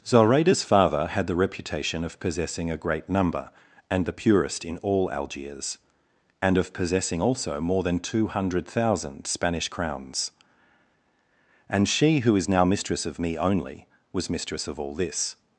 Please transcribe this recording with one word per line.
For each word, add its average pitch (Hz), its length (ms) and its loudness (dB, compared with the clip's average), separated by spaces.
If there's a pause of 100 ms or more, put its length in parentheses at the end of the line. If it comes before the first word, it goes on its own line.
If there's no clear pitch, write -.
Zoraida's 131 580 6
father 82 440 4
had 95 200 -2
the 92 80 -2
reputation 82 680 -2
of 82 160 -8
possessing 82 520 -4
a 80 60 -4
great 80 300 -4
number, 87 440 0 (380)
and 92 160 0
the 85 80 -4
purest 90 520 2
in 82 140 -8
all 98 340 0
Algiers, 71 640 -8 (640)
and 95 160 4
of 90 160 0
possessing 90 480 -2
also 98 400 -2
more 90 220 0
than 87 160 0
two 110 300 -2
hundred 92 380 -2
thousand 92 600 -2
Spanish 85 420 -2
crowns; 67 600 -6 (1400)
and 101 180 4
she, 151 340 4
who 113 140 4
is 92 140 2
now 92 160 4
mistress 92 400 0
of 80 140 -6
me 82 180 -2
only, 78 520 -2 (220)
was - 200 -6
mistress 80 360 -6
of 76 140 -10
all 71 140 -6
this. 80 420 -4 (240)